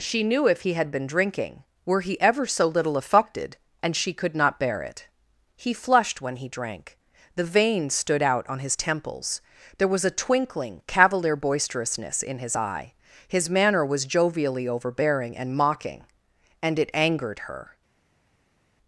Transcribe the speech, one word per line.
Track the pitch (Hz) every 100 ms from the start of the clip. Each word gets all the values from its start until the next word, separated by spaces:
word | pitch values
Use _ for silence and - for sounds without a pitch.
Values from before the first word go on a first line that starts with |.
She | - 226
knew | 214 254 269
if | 170
he | 190
had | 165 151
been | 143
drinking, | 135 165 196 170 92 - - _ -
were | 190
he | 180 -
ever | 196 254 254
so | - 165
little | 165 156 143
affected, | - 202 220 - 69 - _ _
and | 165
she | 160 -
could | 156 175
not | 156 143 -
bear | 131 101
it. | 67 - - _ _ _ _ _
He | 247
flushed | 233 - 254 208 -
when | 131 127
he | 131
drank, | 123 117 92 - _ _ _ _ -
the |
veins | 170 196 220 214 143 -
stood | - 147
out | 143 123 -
on | 131
his | 139 -
temples, | - 156 - 65 - - _ - - -
there | 190
was | 190 185
a | -
twinkling, | - 254 262 160 123 87 -
cavalier | 190 185 190 165 147
boisterousness | 143 143 - 127 113 - 107 -
in | - 131
his | 123
eye, | 120 107 85 62 _ _ - _
his | 185 160
manner | 185 208 190
was | 139 143 135
jovially | 175 175 165 143 127 123
overbearing | 120 123 120 151 139 120 -
and | 127 135
mocking. | 147 151 - 69 - _ _ _ _ _
And | 160 156
it | 147
angered | 156 160 160 120 101
her. | - 65 - _ _ _ _ _ _ _ _ _ _ _